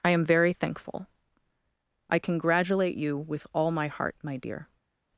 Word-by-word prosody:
I 175 - +5
am 170 -1 +4
very 170 +2 +5
thankful. - - -7 1.0
I 170 - +4
congratulate 175 +2 +1
you 150 -1 -2
with 150 0 -7
all 160 +1 +2
my 155 -2 -1
heart, 145 - -5
my 145 -3 -6
dear. 130 - -10
165 Hz, 150 wpm, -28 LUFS, 150-175 Hz, 1.0 s, I